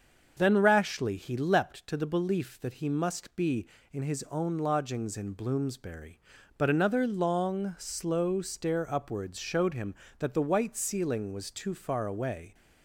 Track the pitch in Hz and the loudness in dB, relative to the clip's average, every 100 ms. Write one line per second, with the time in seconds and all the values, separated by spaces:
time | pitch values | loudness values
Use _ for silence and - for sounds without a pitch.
0 | _ _ _ - 185 208 208 208 190 - | _ _ _ 2 4 8 8 6 4 -2
1 | 120 92 - 123 156 185 - - - 151 | -2 -4 -4 -4 4 2 2 -10 -8 -4
2 | 156 175 180 196 127 - 127 - 151 147 | 0 0 0 0 -2 -8 -10 -4 -2 0
3 | 175 - - - 170 123 - - _ 143 | 0 -4 -10 -2 0 0 -4 -18 _ -6
4 | 139 139 - 147 170 165 151 151 131 120 | -4 -4 -4 -4 -2 0 2 0 0 -4
5 | 113 107 101 98 110 135 139 127 92 80 | -4 -4 -6 -4 -2 0 -2 -6 -12 -12
6 | 80 - - - - - 143 151 196 247 | -14 -20 -20 -20 -20 0 2 4 4 2
7 | 254 196 175 175 185 190 196 175 - - | 0 2 2 2 0 0 -4 -6 -10 -6
8 | 170 165 175 190 185 - 165 165 160 143 | 0 2 2 0 -4 -4 0 0 0 -4
9 | 139 107 95 90 - 165 180 135 101 - | -2 -6 -4 -8 -2 2 2 0 -6 -8
10 | - - 147 156 143 190 233 - - 202 | -20 -6 -2 0 2 2 0 -4 -4 0
11 | 165 117 101 98 98 - 196 180 - 127 | 0 0 -2 -6 -8 -8 -6 -6 -4 -2
12 | 104 98 131 90 87 _ _ _ | -2 -2 -4 -4 -10 _ _ _